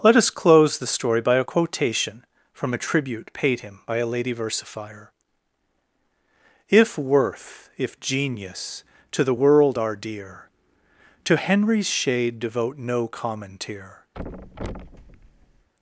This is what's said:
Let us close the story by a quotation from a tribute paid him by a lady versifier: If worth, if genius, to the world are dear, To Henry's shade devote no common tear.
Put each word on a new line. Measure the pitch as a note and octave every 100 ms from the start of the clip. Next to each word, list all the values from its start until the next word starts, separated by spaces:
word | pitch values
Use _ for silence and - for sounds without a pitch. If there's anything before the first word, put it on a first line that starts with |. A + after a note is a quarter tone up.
Let | G#3+
us | A#3+ -
close | - F#3 D#3+ D3+ -
the | B2+
story | - B2 A2+
by | A#2
a | B2+
quotation | B2 E3+ E3+ - C3+ A2+ - A2 _ _ _
from | - C3+
a | A#2+
tribute | - D#3+ C3+ A2 -
paid | - C#3+ A#2+
him | G#2+ G2
by | - A#2
a | A#2
lady | A#2+ B2
versifier: | A#2 A2 - - A2 G#2 G#2+ G#2+ _ _ _ _ _ _ _ _ _ _ _ _ _ _ _ _
If | G3+ A3 -
worth, | C3+ C#3 A2+ - - - - -
if | C3 -
genius, | - C3 C#3 A2+ F#2+ F#2 - - _ _ _
to | -
the | C3
world | A#2+ C#3+ D3 C#3+ A#2
are | A2 G#2
dear, | A2 G#2+ G2 F#2 - _ _ _ _ _ _ _
To | - D#3+
Henry's | - G3+ G#3+ A3 G3
shade | - - B2 A#2+ A2+
devote | A#2 A#2+ A#2 D3
no | A#2+ B2 A2+
common | - A#2+ G#2+ G2 F#2+
tear. | - G2+ F#2+ - _ - - - - - - - - - - - - _ _ _ _ _